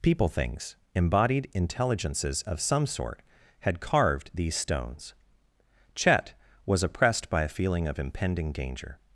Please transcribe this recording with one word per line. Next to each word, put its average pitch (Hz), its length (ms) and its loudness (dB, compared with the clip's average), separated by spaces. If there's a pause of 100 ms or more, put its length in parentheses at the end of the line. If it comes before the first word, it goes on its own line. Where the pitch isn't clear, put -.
People 165 260 4
things 64 480 -4 (200)
embodied 104 580 2
intelligences 90 880 -2
of - 160 -6
some 147 260 2
sort - 360 -8 (400)
had 87 180 -2
carved 90 540 2
these 82 220 -2
stones. 64 580 -6 (840)
Chet - 380 2 (320)
was 95 180 2
oppressed - 460 0
by 80 140 2
a 76 60 -2
feeling 90 380 -2
of 71 120 -4
impending 80 520 -2
danger. 67 480 -8 (160)